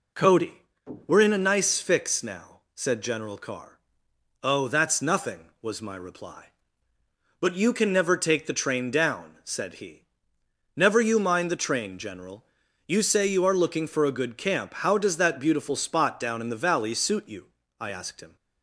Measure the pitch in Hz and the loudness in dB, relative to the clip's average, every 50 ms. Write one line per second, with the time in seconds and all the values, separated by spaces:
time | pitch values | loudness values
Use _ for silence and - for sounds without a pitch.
0 | _ _ _ - 180 190 185 165 113 - - _ _ _ _ _ _ - - - | _ _ _ 4 6 6 6 6 2 -2 -8 _ _ _ _ _ _ -16 -16 -16
1 | - - 175 208 214 208 214 196 185 190 202 202 180 - - - - - 180 147 | -2 2 4 4 6 4 4 2 2 2 2 2 2 0 -2 -2 2 2 2 2
2 | - - - - - 110 95 85 82 - - _ _ _ _ - - 139 120 110 | 2 -2 -4 -4 -4 -8 -10 -12 -14 -20 -20 _ _ _ _ -6 -2 -2 -2 -2
3 | 104 120 117 110 110 107 101 98 - - 104 82 69 - - _ _ _ _ _ | -2 -6 -6 -6 -6 -10 -12 -12 -10 -12 -12 -12 -14 -20 -20 _ _ _ _ _
4 | _ _ _ _ _ _ _ _ - 131 139 139 135 120 123 151 160 156 - - | _ _ _ _ _ _ _ _ 0 0 2 2 0 0 0 0 2 2 0 -2
5 | 135 151 185 190 - 120 95 85 82 - _ _ - 113 104 101 110 101 95 92 | 2 0 0 0 0 -6 -8 -8 -18 -20 _ _ -8 -8 -8 -6 -8 -10 -10 -12
6 | 90 90 87 - 104 87 78 82 - _ _ _ _ _ _ _ _ _ _ _ | -12 -14 -14 -14 -16 -16 -16 -18 -20 _ _ _ _ _ _ _ _ _ _ _
7 | _ _ _ _ _ _ _ _ - 185 180 185 208 240 247 - 220 208 185 185 | _ _ _ _ _ _ _ _ -2 -2 0 2 2 2 2 2 0 2 2 2
8 | 175 165 180 180 - 165 160 143 - - - - - 143 127 127 123 123 117 151 | 2 2 0 0 2 0 0 0 0 -6 -6 -4 -2 -2 -2 -2 -2 0 0 2
9 | 165 151 123 90 85 78 - - _ - - - 104 90 82 - 107 87 76 _ | 2 2 0 -4 -10 -18 -20 -20 _ -10 -8 -8 -8 -8 -10 -14 -16 -16 -16 _
10 | _ _ _ _ _ _ _ _ _ _ _ _ _ _ _ 139 175 208 202 233 | _ _ _ _ _ _ _ _ _ _ _ _ _ _ _ 2 4 6 6 4
11 | 226 220 226 220 202 185 175 175 175 170 175 - - - 147 123 110 98 92 92 | 4 4 2 2 4 2 2 2 2 -2 -4 -4 -2 -2 -2 -2 -2 -6 -10 -10
12 | 107 104 92 92 90 92 98 113 _ _ _ _ _ _ _ _ _ - 165 214 | -12 -12 -12 -12 -14 -14 -16 -18 _ _ _ _ _ _ _ _ _ 0 0 2
13 | 208 - - 208 202 202 196 185 180 185 190 185 170 160 - 160 160 151 - 156 | 2 2 2 2 2 2 2 4 4 4 4 4 2 2 2 -4 -4 -2 0 2
14 | 147 143 127 131 127 120 113 - - 196 190 135 101 - - - - 170 208 208 | 2 2 2 -2 -4 -4 -4 -4 -2 -2 -2 -2 -4 -6 -10 -4 0 2 2 2
15 | 190 202 165 151 180 170 160 135 127 160 156 147 - - 139 - - - - 165 | 2 0 2 2 2 2 2 0 0 0 0 0 0 -4 -4 -4 -4 -2 2 2
16 | 151 127 - - 120 120 117 113 113 117 117 110 143 180 170 135 107 110 113 - | 2 2 0 -4 -4 -4 -4 -4 -4 -6 -4 -2 0 2 2 2 0 -2 -2 -2
17 | - - 208 214 - - 107 90 - _ _ _ _ _ _ _ 117 104 98 92 | -2 0 -2 -2 -4 -8 -14 -14 -14 _ _ _ _ _ _ _ -10 -8 -8 -8
18 | 90 - - - - 80 _ _ _ _ _ _ | -10 -12 -14 -16 -20 -20 _ _ _ _ _ _